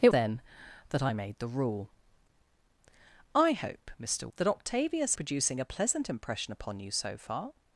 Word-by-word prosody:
It 245 -1 +12
then 115 - +3 0.5
that 145 -2 +1
I 135 - +3
made 100 -1 -6
the 120 - -3
rule. 115 -5 -2 1.5
I 320 +2 +8
hope, - - -5
Mister - - -1
That 180 +1 +1
Octavius 285 +7 +2
producing 140 -4 +2
a 130 - -1
pleasant 255 - +1
impression 115 -2 -4
upon 105 -1 -9
you 100 0 -11
so - - 0
far?" - - -6
135 Hz, 155 wpm, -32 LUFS, -, 1.5 s, It